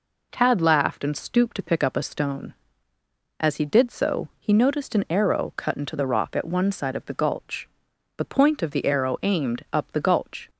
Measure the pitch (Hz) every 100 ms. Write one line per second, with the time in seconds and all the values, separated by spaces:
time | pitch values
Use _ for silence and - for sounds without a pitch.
0 | _ _ _ - 247 208 165 151 - -
1 | 143 147 - 240 240 - - 165 135 -
2 | - - 143 139 - - _ _ _ _
3 | _ _ _ _ 156 - 147 - 254 -
4 | - - 160 _ - 208 254 285 - 208
5 | - 180 202 - - - - - 143 143
6 | 135 117 85 - - 180 196 - 139 127
7 | - 135 151 - - - - _ _ _
8 | _ - - - 294 302 151 143 - 143
9 | 131 123 196 185 131 120 - 156 - 156
10 | 165 170 - - -